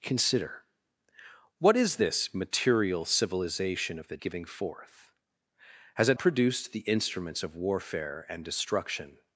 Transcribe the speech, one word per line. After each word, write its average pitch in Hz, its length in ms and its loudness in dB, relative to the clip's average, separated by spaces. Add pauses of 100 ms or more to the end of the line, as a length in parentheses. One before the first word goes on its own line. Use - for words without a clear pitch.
Consider; - 600 0 (960)
what 208 180 8
is 240 200 2
this - 360 0
material 92 720 2
civilization 92 960 -2
of 78 120 -12
the - 120 -8
giving 87 240 -6
forth? - 640 -10 (840)
Has 113 140 4
it 131 100 4
produced 127 540 2
the 110 80 -4
instruments 95 640 -2
of 80 140 -10
warfare 82 720 -4
and 82 160 -10
destruction? 82 760 -4 (180)